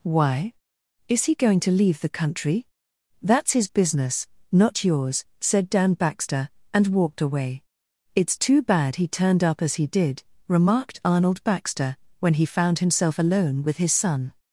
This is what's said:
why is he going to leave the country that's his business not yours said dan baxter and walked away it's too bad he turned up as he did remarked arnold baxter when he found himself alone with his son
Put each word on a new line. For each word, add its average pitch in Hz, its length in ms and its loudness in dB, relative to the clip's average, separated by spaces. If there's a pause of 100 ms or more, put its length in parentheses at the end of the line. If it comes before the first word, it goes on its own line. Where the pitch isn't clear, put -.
why 160 520 0 (520)
is 233 180 0
he 320 100 0
going 208 260 4
to 185 100 0
leave 185 300 2
the 156 80 -4
country 160 560 -4 (560)
that's 240 320 2
his 226 160 0
business 151 560 -2 (260)
not 208 320 2
yours 139 420 -2 (140)
said 196 300 0
dan 190 240 2
baxter 143 560 -4 (240)
and 202 140 2
walked 190 340 0
away 135 400 -4 (540)
it's 180 220 0
too 277 260 2
bad 151 320 0
he 180 120 -2
turned 185 360 2
up 160 180 0
as 156 140 -2
he 156 100 -2
did 143 380 -2 (240)
remarked 190 580 0
arnold 180 400 0
baxter 147 540 -4 (240)
when 170 140 2
he 160 120 2
found 175 320 0
himself 175 400 0
alone 165 460 0
with 151 140 -2
his 175 140 0
son 135 400 -2 (200)